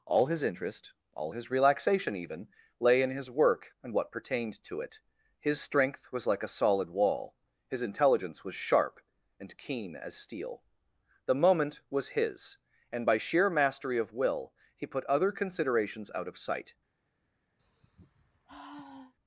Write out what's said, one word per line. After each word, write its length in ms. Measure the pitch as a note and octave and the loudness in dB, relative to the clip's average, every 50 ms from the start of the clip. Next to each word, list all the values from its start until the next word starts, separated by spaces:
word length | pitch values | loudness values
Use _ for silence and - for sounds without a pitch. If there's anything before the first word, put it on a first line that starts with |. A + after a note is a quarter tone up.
| _ | _
All 200 | - D#2+ G#2 B2+ | 4 4 4 4
his 180 | C#3+ E3 D#3 C#3+ | 4 2 0 -2
interest, 500 | A2 F2 - F2+ F#2 - - - - _ _ _ _ _ | -2 -2 -2 -6 -6 -6 -8 -12 -14 _ _ _ _ _
all 200 | - - D#2+ | -8 -8 -6
his 200 | F2+ A#2+ A#2 - | -6 -8 -6 -2
relaxation 640 | B2+ C3 C3+ C#3 C#3+ - - G3 G3 F#3+ - C#3+ G#2+ | 2 6 6 6 6 4 2 2 2 2 0 -4 -4
even, 320 | F2+ F2 D2+ D#2 E2 G#2 _ _ _ _ _ _ _ | -4 -6 -8 -10 -12 -12 _ _ _ _ _ _ _
lay 220 | A#2 A#2+ B2 C3 | 4 6 6 6
in 80 | C3 C3 | 4 0
his 200 | C3 C3+ C3+ C3+ | -2 -8 -10 -6
work 460 | A#2+ C#3 D3+ A#2 F#2 - - - _ _ - | 2 4 4 4 4 2 -4 -20 _ _ -12
and 100 | B2 G#2 | -2 -2
what 180 | G2+ D#2 - | -2 -2 -2
pertained 520 | - A#2 - - C3 A#2+ A#2 A2 G2+ - - | -8 -12 -6 -4 -4 -4 -2 -6 -8 -10 -12
to 180 | - F2+ D2+ | -10 -8 -8
it. 200 | C2+ - - - _ _ _ _ _ _ _ _ | -8 -10 -12 -20 _ _ _ _ _ _ _ _
His 220 | - D3 D3 C#3+ | -2 0 0 0
strength 500 | - - - D3 C3 C3 B2 - - - | -2 2 2 2 2 2 -2 -10 -16 -10
was 160 | - B2 - | -8 -4 0
like 160 | A#2 G2+ G2 - | 0 0 0 -2
a 60 | G2+ | -6
solid 400 | - - B2+ G#2+ G2+ G2 F#2 E2 | -2 2 4 4 4 2 0 -2
wall, 460 | E2+ F#2+ G#2 F#2+ D#2 A#1+ G1+ G1+ _ _ _ _ _ _ _ _ | 0 2 2 2 2 0 -6 -10 _ _ _ _ _ _ _ _
his 120 | C3+ A#2+ | -6 -4
intelligence 640 | B2 G#2 G2+ - D3 C#3 B2+ G#2+ F#2+ E2+ D#2 - - | -4 -6 0 2 4 4 4 4 0 -6 -10 -10 -10
was 120 | F#2+ F2+ | -10 -10
sharp 500 | - - - D3 A2+ D#2+ C2 _ - _ _ _ _ _ _ _ _ | -8 0 4 4 4 4 2 _ -16 _ _ _ _ _ _ _ _
and 160 | G2+ F#2 - | -16 -16 -16
keen 380 | - - - C#3 A#2+ G#2+ F2+ D#2+ | -16 -10 -8 -8 -8 -8 -10 -12
as 200 | C2+ - F2+ - | -10 -8 -6 -4
steel. 480 | - - - A#2 F#2+ D2+ A#1 - - _ _ _ _ _ _ _ _ _ _ _ _ _ | -4 -6 -6 -6 -8 -8 -8 -10 -14 _ _ _ _ _ _ _ _ _ _ _ _ _
The 80 | - C3 | -2 2
moment 460 | C#3 D#3 F#3 F#3 D#3+ D3 C#3+ - - _ _ | 4 6 4 4 4 0 -4 -4 -12 _ _
was 260 | C#3 C#3 C3+ - - | -4 -4 -4 -2 0
his; 420 | D3 A2+ D2+ B1 - - - - _ _ _ _ _ _ _ - | 0 0 0 0 -6 -8 -8 -8 _ _ _ _ _ _ _ -8
and 120 | A#2+ A#2 | -2 2
by 120 | A2+ A2 | 2 2
sheer 320 | A2 - - - E3+ G3 G3+ | 2 0 2 2 2 2 4
mastery 480 | F3 D3+ C#3+ C3+ - - - C3 B2 | 4 2 2 2 0 -4 -6 -2 0
of 160 | A#2 A2 G2+ G#2 | -2 -2 -2 -2
will 400 | A#2+ C3+ A2+ E2+ D2 C2 - _ _ _ _ _ | 0 0 0 0 -2 -6 -10 _ _ _ _ _
he 100 | _ - | _ -12
put 160 | - - C3+ - | -6 -6 -6 -2
other 280 | - C#3 D3+ F3+ G3 G3+ | 0 0 2 2 0 0
considerations 760 | - G3+ F#3+ F3 - D#3+ F#3+ A3+ A2+ G#2+ G2+ - A2 G#2 - - | -2 -6 -4 -2 -2 0 2 2 2 0 0 -6 -10 -10 -8 -8
out 140 | F2+ F2+ F2 | -8 -8 -8
of 80 | - | -8
sight. 380 | - - - D#2+ C2 - - _ _ _ _ _ _ _ _ _ _ _ _ _ _ _ _ _ _ _ _ _ _ _ _ _ - - _ _ _ _ _ _ _ _ _ C#4 D4 C#4+ C#4+ D4 D4 C#4+ C4+ C4+ C4+ C4 C4 _ _ _ | -8 -6 -4 -4 -6 -6 -12 _ _ _ _ _ _ _ _ _ _ _ _ _ _ _ _ _ _ _ _ _ _ _ _ _ -20 -20 _ _ _ _ _ _ _ _ _ -20 -18 -18 -16 -16 -16 -16 -16 -18 -18 -20 -20 _ _ _